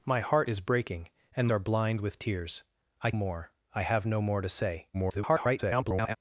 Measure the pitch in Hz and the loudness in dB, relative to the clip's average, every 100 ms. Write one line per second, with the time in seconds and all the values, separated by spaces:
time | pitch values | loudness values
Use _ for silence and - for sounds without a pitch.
0 | - 127 107 151 139 101 90 123 - 85 | 0 -2 2 2 2 -2 0 0 0 -8
1 | 85 _ _ - 120 107 98 110 110 110 | -10 _ _ 0 2 2 2 0 2 0
2 | 104 - 113 95 82 - _ _ _ _ | -2 -4 -4 -4 -4 -6 _ _ _ _
3 | 117 113 98 85 82 _ _ 107 90 113 | -2 0 -2 -4 -10 _ _ -4 0 2
4 | 110 107 104 101 92 - 104 82 - 95 | 2 0 2 0 0 0 -2 -4 -6 -2
5 | 92 98 101 160 123 131 98 104 - 95 | 0 -2 2 2 2 0 0 0 0 0
6 | 110 110 | -2 -2